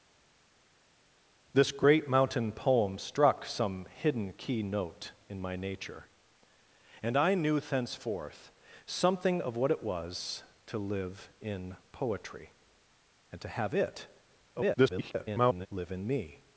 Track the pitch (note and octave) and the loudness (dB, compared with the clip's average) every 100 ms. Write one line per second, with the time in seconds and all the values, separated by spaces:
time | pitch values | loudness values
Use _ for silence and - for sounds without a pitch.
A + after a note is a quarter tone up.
0 | _ _ _ _ _ _ _ _ _ _ | _ _ _ _ _ _ _ _ _ _
1 | _ _ _ _ _ C3+ C#3 - C#3 D#3 | _ _ _ _ _ 6 6 6 6 6
2 | B2+ C3 C3 C3 A2 - - B2+ G2+ F#2+ | 4 4 4 2 -2 -2 2 4 2 -2
3 | - - C#3+ - - - G#2+ F#2 F2+ - | -6 4 4 4 -6 -2 -2 -2 -10 -2
4 | D#3 B2 F#2+ - - A#2 G2+ G#2 E2+ - | -2 0 -6 -6 -4 -2 0 -2 -4 -8
5 | - - _ G2 F#2 F#2 F#2+ F#2+ - - | -16 -16 _ -8 -6 -4 -6 -6 -10 -12
6 | - _ _ _ _ _ _ _ - - | -18 _ _ _ _ _ _ _ -20 -6
7 | A#2 C3 E3 G3 D3+ D3+ - C3+ A#2+ - | 0 2 2 2 2 0 0 -2 -2 -6
8 | A#2 F#2+ D2+ - - _ - - - - | -6 -4 -6 -12 -20 _ -20 -20 -12 2
9 | F3+ F#3 F#3 F3+ - A#2 C3+ D#3 A2 F2 | 2 2 0 0 -2 0 0 0 -2 -4
10 | E2+ F2+ - - - _ - A2+ G2+ G2+ | -6 -8 -10 -12 -14 _ -8 -6 -2 -2
11 | F#2 F#2+ - _ A2 G2 F#2 F#2+ _ - | -4 -8 -18 _ -8 -6 -8 -12 _ -6
12 | C3 G2 - - D#2 _ _ _ _ _ | -4 -4 -8 -16 -18 _ _ _ _ _
13 | _ _ _ - F2+ A#2+ G#2+ D#3+ - - | _ _ _ -10 -8 -4 0 0 0 -4
14 | - - _ _ _ - G#3 - C3 - | -18 -20 _ _ _ -2 0 6 4 4
15 | - - - G#2 B2 F2+ F#2 F#2+ F2 F#2 | -4 -6 -2 2 2 2 -6 -6 -6 -4
16 | G#2 C#3 D#2+ - - | -2 -4 -4 -14 -20